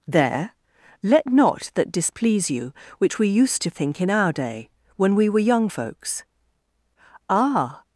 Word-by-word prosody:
There, - - +1 0.5
let 290 +8 +4
not 260 0 +3
that - - -1
displease 200 +2 0
you 125 -1 -6 0.2
which 375 - 0
we 215 - +2
used 235 +6 +2
to 170 - -1
think 145 -2 -5
in 180 - 0
our 205 -4 +2
day, 115 -7 -8 0.3
when 195 0 +2
we 215 0 +3
were 215 +1 +2
young 225 -1 +2
folks. 190 - -7 1.1
Ah! 275 +3 0
205 Hz, 150 wpm, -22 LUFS, 165-235 Hz, 1.1 s, let